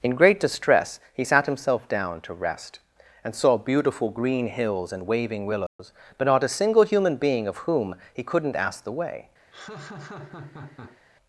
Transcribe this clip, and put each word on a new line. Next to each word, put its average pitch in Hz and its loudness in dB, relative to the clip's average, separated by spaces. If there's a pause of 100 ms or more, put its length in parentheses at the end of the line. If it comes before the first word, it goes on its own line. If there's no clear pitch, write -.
In 127 2
great 190 6
distress, - 2 (140)
he 127 -4
sat 143 4
himself 131 -2
down 90 -4
to 90 -12
rest, 85 -6 (460)
and 113 -6
saw 127 4
beautiful 123 0
green 123 -2
hills 101 -4
and 92 -8
waving 110 -2
willows, 98 -6 (240)
but 135 -2
not 135 4
a 131 0
single 220 4
human 196 2
being 127 0
of 98 -4
whom 113 -2 (180)
he 120 -8
couldn't 151 -2
ask - -4
the 107 -8
way. 160 -8 (2000)